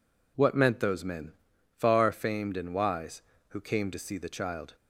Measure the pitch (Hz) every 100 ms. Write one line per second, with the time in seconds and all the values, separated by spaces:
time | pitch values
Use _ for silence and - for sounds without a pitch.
0 | _ _ _ 131 139 139 131 107 101 90
1 | 92 85 76 _ _ _ _ _ 117 113
2 | 110 - 113 107 104 92 87 90 104 85
3 | 80 - _ _ _ 104 - 110 101 87
4 | - 95 85 - 92 82 71 _